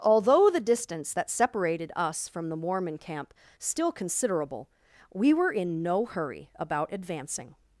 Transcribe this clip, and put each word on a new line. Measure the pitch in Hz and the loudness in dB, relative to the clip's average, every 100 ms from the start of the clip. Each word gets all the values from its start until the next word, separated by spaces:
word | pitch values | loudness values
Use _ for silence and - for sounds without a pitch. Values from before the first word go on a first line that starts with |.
Although | 214 220 208 302 403 | 6 6 6 6 6
the | 349 | 4
distance | 214 233 - 165 147 | 2 0 0 -8 -4
that | 180 - | -4 -4
separated | - 233 220 170 165 165 - | 0 0 2 0 -2 -4 -4
us | 165 160 - | -4 -4 -8
from | 175 165 | -6 -6
the | 160 | -4
Mormon | 165 190 180 156 | -2 -2 -4 -6
camp | - 151 135 _ _ _ | -8 -10 -10 _ _ _
still | - - 339 | -6 0 -2
considerable, | - 180 - 240 175 143 123 135 _ _ _ _ | -2 -6 -2 0 -2 -4 -8 -14 _ _ _ _
we | 190 269 | 0 4
were | 311 359 | 4 2
in | 214 180 165 | 0 -2 -2
no | 170 185 | 0 0
hurry, | 240 185 147 82 147 - | 0 -4 -6 -8 -16 -10
about | 165 147 156 | -4 -4 -4
advancing. | 196 180 160 139 - 123 - _ _ | -6 -8 -8 -8 -10 -12 -20 _ _